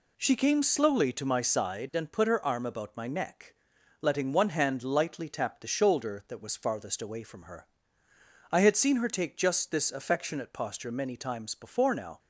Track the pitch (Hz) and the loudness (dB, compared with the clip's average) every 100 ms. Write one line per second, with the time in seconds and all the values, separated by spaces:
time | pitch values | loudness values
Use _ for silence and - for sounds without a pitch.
0 | _ _ - 262 277 294 269 - 302 262 | _ _ 0 4 4 4 2 4 4 4
1 | 135 - 135 127 120 - 95 98 135 165 | 2 0 0 0 2 0 0 -4 -4 -4
2 | 160 - 220 233 143 120 120 107 104 - | -4 0 2 2 0 -2 -4 -6 -8 -8
3 | 117 165 - _ - _ _ _ _ _ | -6 -6 -6 _ -20 _ _ _ _ _
4 | 156 143 135 156 208 160 139 131 127 143 | 0 0 0 2 2 2 0 0 0 2
5 | 165 - 160 - 123 - 110 - 208 156 | 0 -4 -10 -4 -4 -4 -8 4 4 4
6 | 110 101 _ 110 104 - 123 110 104 - | -2 -8 _ -12 -8 -4 -2 -2 -4 -6
7 | 107 113 110 101 85 85 _ _ _ _ | -6 -8 -10 -18 -16 -18 _ _ _ _
8 | _ _ _ _ _ 170 202 202 277 262 | _ _ _ _ _ 6 6 6 2 2
9 | 233 - 165 - 185 175 - 156 - 135 | 0 -2 -4 0 0 2 -2 -2 -2 -4
10 | - 170 - 147 117 - 113 - 120 123 | -2 -2 -2 -8 -8 -6 -6 -4 -6 -6
11 | 131 120 135 117 110 - 110 - 269 160 | -6 -6 -8 -8 -8 -10 -6 0 0 0
12 | 90 78 | -6 -14